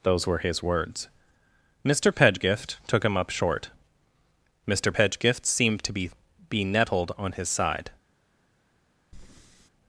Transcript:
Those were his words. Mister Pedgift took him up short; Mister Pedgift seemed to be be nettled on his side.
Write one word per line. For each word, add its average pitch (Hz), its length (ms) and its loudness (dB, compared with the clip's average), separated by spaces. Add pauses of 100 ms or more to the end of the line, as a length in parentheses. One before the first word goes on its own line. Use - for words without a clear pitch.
Those 90 220 2
were 87 140 0
his 87 240 -2
words. 85 460 -4 (760)
Mister 143 280 2
Pedgift 98 720 2
took - 180 0
him 104 120 2
up 90 140 -2
short; - 400 -2 (960)
Mister 101 280 0
Pedgift 110 560 2
seemed 110 380 0
to - 100 -6
be 92 160 -4 (400)
be 104 160 0
nettled 95 500 0
on 98 160 -4
his 92 160 -6
side. 80 440 -2 (2000)